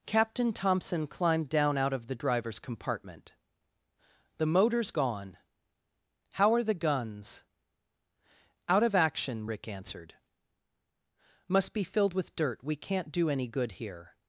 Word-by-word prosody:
Captain 225 +2 +2
Thompson 185 -6 0
climbed 160 -1 +1
down 145 0 +2
out 135 0 +1
of 120 -4 -5
the 130 - -4
driver's 115 -2 -1
compartment. 115 -6 -7 1.0
"The 160 - +1
motor's 215 +7 +3
gone. 110 - -2 0.9
How 205 +3 +5
are 235 0 +3
the 215 -1 +1
guns?" 125 - -3 1.2
"Out 195 +5 +5
of 225 -4 +2
action," 135 -9 +2
Rick 110 0 -7
answered. 95 -5 -9 1.3
"Must 195 0 +2
be 210 -3 -1
filled 200 0 +1
with 185 -2 -3
dirt. 140 -7 -1
We 155 +2 -2
can't 185 -2 -4
do 170 -2 +2
any 135 -3 0
good 120 -2 -3
here." 90 -4 -11
155 Hz, 135 wpm, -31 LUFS, 120-190 Hz, 1.3 s, How